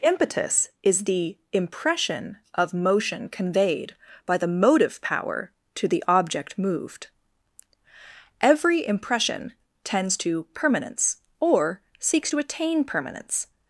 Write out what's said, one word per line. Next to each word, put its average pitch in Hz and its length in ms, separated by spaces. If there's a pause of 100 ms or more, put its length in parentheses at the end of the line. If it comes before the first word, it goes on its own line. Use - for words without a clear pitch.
Impetus - 680 (120)
is 190 220
the 185 340 (160)
impression 185 840 (180)
of 175 180
motion 180 560
conveyed 180 680 (300)
by 180 100
the 175 120
motive 190 540
power - 500 (240)
to - 120
the 165 200
object 175 500
moved. 185 500 (1300)
Every 311 440
impression - 680 (300)
tends 190 340
to 165 380
permanence - 600 (220)
or 185 420 (180)
seeks - 320
to 294 100
attain 320 460
permanence. - 600 (240)